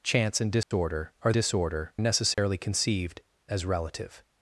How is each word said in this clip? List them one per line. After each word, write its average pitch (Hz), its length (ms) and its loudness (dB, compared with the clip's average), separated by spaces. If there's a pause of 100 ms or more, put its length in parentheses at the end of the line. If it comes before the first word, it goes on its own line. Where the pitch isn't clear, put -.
Chance 113 380 2
and 110 100 2
disorder 85 680 0
are 117 120 4
disorder 85 680 0
necessarily 104 580 0
conceived 98 640 -2 (280)
as 95 160 -4
relative. 87 580 -4 (180)